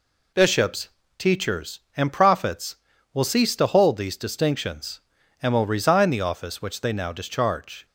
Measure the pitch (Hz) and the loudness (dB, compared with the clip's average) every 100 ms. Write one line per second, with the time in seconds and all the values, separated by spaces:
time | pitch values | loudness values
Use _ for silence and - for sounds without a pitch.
0 | _ _ _ - 185 - 101 - - _ | _ _ _ 2 4 4 0 -2 -14 _
1 | _ _ 185 185 - 87 78 - _ - | _ _ 0 0 -2 -4 -8 -18 _ -4
2 | 139 - 190 190 101 - - - _ _ | -2 4 4 4 -2 -6 -10 -14 _ _
3 | _ 135 131 240 233 - 143 190 190 107 | _ -2 0 2 0 0 2 6 4 2
4 | 98 - 104 - 156 143 95 76 - - | -6 -6 -10 -2 -2 -2 -6 -8 -14 -16
5 | _ _ _ _ 127 120 104 107 156 180 | _ _ _ _ 0 2 2 0 2 4
6 | 202 117 90 87 87 - 101 - 120 104 | 2 0 -2 -4 -8 -10 -10 -6 -6 -4
7 | 87 85 - - 117 78 - - _ | -6 -8 -8 -2 -2 -2 -10 -20 _